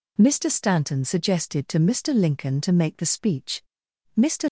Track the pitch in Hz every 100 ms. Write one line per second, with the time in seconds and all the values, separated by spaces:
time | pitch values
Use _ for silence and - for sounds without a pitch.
0 | _ - 233 - 330 - 208 175 143 135
1 | 131 185 - 175 - 147 - 165 165 254
2 | - 254 170 139 139 135 185 175 156 -
3 | 165 - 220 135 - - _ _ _ _
4 | _ - 285 - 311